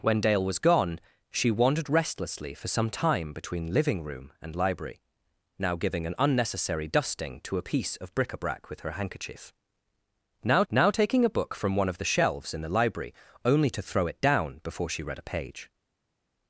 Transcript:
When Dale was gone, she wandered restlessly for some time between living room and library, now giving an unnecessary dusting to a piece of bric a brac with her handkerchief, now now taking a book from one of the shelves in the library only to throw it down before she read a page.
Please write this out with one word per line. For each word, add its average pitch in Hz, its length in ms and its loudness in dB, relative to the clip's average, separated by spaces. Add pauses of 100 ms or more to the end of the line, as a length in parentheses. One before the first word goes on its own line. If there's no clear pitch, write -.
When 110 180 2
Dale 104 240 4
was 95 140 0
gone, 107 420 4 (300)
she - 220 2
wandered 131 380 2
restlessly 113 640 -2
for - 120 -10
some 113 220 0
time 101 440 0
between 82 400 -4
living 120 300 2
room 69 280 -8 (100)
and 80 140 -10
library, 87 440 -2 (600)
now 90 160 0
giving 85 320 -2
an 87 100 -4
unnecessary 117 720 0
dusting 78 540 -2
to - 180 -2
a - 40 -4
piece - 360 -4
of - 180 -14
bric 127 180 0
a 85 40 -10
brac - 320 -6
with 76 120 -10
her 80 100 -6
handkerchief, - 600 -8 (920)
now 139 280 4
now 143 220 4
taking 240 340 4
a 226 120 0
book 92 180 0
from 98 220 0
one 95 140 2
of 90 100 -6
the - 120 -2
shelves 82 440 0
in 80 60 -6
the 80 140 -4
library 107 380 0 (300)
only 143 260 4
to - 140 -4
throw 90 240 0
it - 120 -8
down 92 440 0
before 82 260 -4
she - 140 -6
read 71 160 -8
a - 100 -16
page. 71 400 -8 (800)